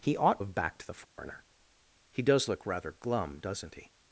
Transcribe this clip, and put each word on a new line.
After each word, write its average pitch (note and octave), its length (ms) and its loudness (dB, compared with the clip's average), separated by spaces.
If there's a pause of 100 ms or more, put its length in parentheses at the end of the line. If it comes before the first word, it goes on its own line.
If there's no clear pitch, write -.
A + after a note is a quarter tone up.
He D3 140 2
ought E3 240 4
have G2 180 -8
backed - 320 -2
the F2 60 -10
foreigner. - 500 -14 (680)
He B2+ 120 -2
does C#3 240 6
look G2+ 180 -2
rather F2+ 280 -4
glum, F2+ 480 -2
doesn't F#2 340 -8
he - 180 -18 (180)